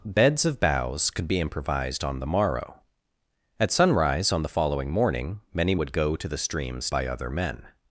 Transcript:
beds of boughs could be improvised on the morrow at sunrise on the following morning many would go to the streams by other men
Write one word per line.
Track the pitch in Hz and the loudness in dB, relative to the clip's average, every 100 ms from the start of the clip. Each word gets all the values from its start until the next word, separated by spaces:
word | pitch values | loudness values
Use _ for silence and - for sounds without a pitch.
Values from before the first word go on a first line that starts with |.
beds | 107 98 127 151 | 0 4 4 4
of | 170 139 | -2 2
boughs | 85 69 62 71 - | 2 2 -2 -2 -4
could | - 78 | -4 0
be | 92 | 0
improvised | 78 82 69 69 65 65 | 0 -2 -2 -2 -2 -4
on | 71 67 | -4 -4
the | |
morrow | 67 92 101 62 - - _ _ _ _ _ _ _ _ | -2 0 2 0 -6 -16 _ _ _ _ _ _ _ _
at | 110 | 0
sunrise | - 180 107 76 71 98 | 4 4 6 4 2 0
on | 85 | 0
the | 78 | 0
following | - 76 71 67 | 0 0 0 -2
morning | 87 117 64 67 104 _ | 0 2 0 -4 -10 _
many | 82 87 92 | -2 0 0
would | 73 | 0
go | 80 76 78 | 0 0 -2
to | 78 | -4
the | 73 | -4
streams | - 80 64 64 - | -4 -4 -6 -6 -4
by | 67 65 | -2 -2
other | 62 64 | -4 -4
men | 76 87 60 - _ _ | -4 -4 -6 -16 _ _